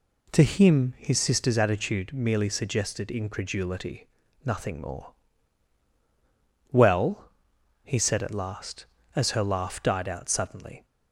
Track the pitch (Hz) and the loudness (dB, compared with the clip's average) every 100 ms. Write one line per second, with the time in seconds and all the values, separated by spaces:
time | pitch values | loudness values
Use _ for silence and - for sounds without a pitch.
0 | _ _ _ - 143 - 196 147 127 - | _ _ _ 4 4 8 8 8 2 -4
1 | - 127 - 120 131 113 107 104 - 101 | -2 0 0 0 2 2 2 0 -2 -4
2 | 92 135 117 110 104 - 101 110 101 - | -4 -4 0 0 0 -2 -2 -2 -4 -8
3 | 101 120 107 - 92 101 90 90 - - | -8 -6 -6 -6 -6 -4 -4 -6 -8 -12
4 | - _ _ _ - 101 - 80 - 67 | -18 _ _ _ -6 -6 -6 -8 -10 -12
5 | - _ _ _ _ _ _ _ _ _ | -14 _ _ _ _ _ _ _ _ _
6 | _ _ _ _ _ _ _ 127 110 90 | _ _ _ _ _ _ _ 6 6 6
7 | 135 208 - _ _ _ _ _ - 120 | 0 -4 -16 _ _ _ _ _ -4 -2
8 | - 107 - 104 92 - - - - _ | 0 -2 -4 -6 -8 -10 -14 -16 -20 _
9 | _ - 120 120 101 95 92 - - 95 | _ -2 -2 0 -2 -2 -4 -2 -2 -2
10 | 92 87 - - 95 101 - - _ _ | -4 -8 -4 -4 -4 -10 -18 -18 _ _
11 | _ | _